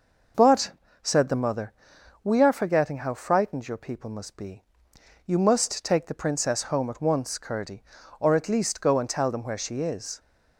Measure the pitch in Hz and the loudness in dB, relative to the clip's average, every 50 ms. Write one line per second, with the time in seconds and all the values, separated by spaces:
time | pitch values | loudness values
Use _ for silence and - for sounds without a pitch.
0 | _ _ _ _ _ _ _ - 226 262 277 - - - - _ _ _ _ _ | _ _ _ _ _ _ _ 6 8 8 8 6 2 -8 -10 _ _ _ _ _
1 | _ - - 151 139 - 135 123 123 117 110 113 107 104 _ _ _ _ _ _ | _ 2 2 2 4 4 0 0 0 -2 -2 -2 -6 -8 _ _ _ _ _ _
2 | _ - _ _ _ 196 220 240 277 285 262 - 220 175 170 160 151 - 147 131 | _ -20 _ _ _ 0 4 4 4 4 4 0 -2 2 2 2 2 2 -4 -6
3 | 131 135 120 - - - 175 185 214 - - 135 117 - 117 - - - 123 - | -6 -6 -6 -6 0 2 2 2 2 0 -6 -10 -8 -8 -10 -10 -8 -10 -10 -10
4 | - 113 107 107 101 - _ - 104 95 95 101 _ _ _ _ _ _ _ - | -10 -10 -10 -10 -12 -14 _ -12 -12 -12 -12 -16 _ _ _ _ _ _ _ -20
5 | _ _ _ _ _ - 180 175 190 202 240 233 - - - - - - 185 160 | _ _ _ _ _ -2 0 2 4 4 4 4 0 -4 -6 -10 -2 0 0 0
6 | - - 151 - - 156 147 143 - 135 120 - - - 151 139 127 120 120 - | 0 -4 -12 -4 -4 -4 -2 -2 -2 -2 -2 -4 -4 -4 -2 -2 -2 -4 -6 -2
7 | 151 160 156 139 123 - - - - - 120 107 104 - 98 98 _ _ - - | 0 0 0 0 -2 -6 -10 -12 -8 -6 -6 -6 -6 -8 -14 -18 _ _ -20 -20
8 | - - - _ - 156 156 160 160 - 214 233 202 - - - - 147 139 131 | -20 -20 -10 _ 2 2 2 2 0 0 -2 0 0 -2 -6 0 2 2 2 2
9 | 123 120 - 147 135 131 117 117 113 120 110 101 - - 117 127 156 170 127 92 | 0 -2 -2 -2 -2 -2 -2 -4 -6 -6 -8 -8 -8 -8 -6 -6 -4 -4 -6 -8
10 | - - - - _ _ _ _ _ _ _ | -10 -12 -14 -14 _ _ _ _ _ _ _